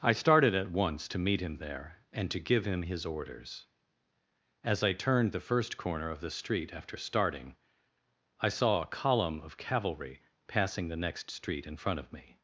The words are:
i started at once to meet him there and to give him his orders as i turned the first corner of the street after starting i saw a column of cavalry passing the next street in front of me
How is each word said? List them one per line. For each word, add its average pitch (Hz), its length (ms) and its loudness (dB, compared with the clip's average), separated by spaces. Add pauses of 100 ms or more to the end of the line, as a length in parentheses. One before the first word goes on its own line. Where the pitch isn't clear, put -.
i 117 100 6
started 143 420 6
at 95 160 0
once 87 360 0
to - 100 -4
meet 92 240 2
him 78 160 -4
there 76 400 -10 (160)
and 98 160 -2
to - 80 -4
give 98 280 2
him 90 180 -2
his 85 200 -4
orders 65 640 -8 (960)
as 110 200 2
i 98 80 4
turned 120 400 2
the 90 80 -4
first - 360 -2
corner 82 360 -2
of 76 80 -6
the 82 100 -6
street 87 420 -4
after - 240 -12
starting 73 600 -2 (840)
i 107 100 4
saw 104 320 4
a - 40 -4
column 92 540 2
of 78 180 -12
cavalry 78 600 -4 (260)
passing 95 420 0
the 82 80 -4
next 85 360 -4
street 76 340 -6
in 78 120 -10
front 78 260 -2
of - 100 -14
me - 220 -18 (100)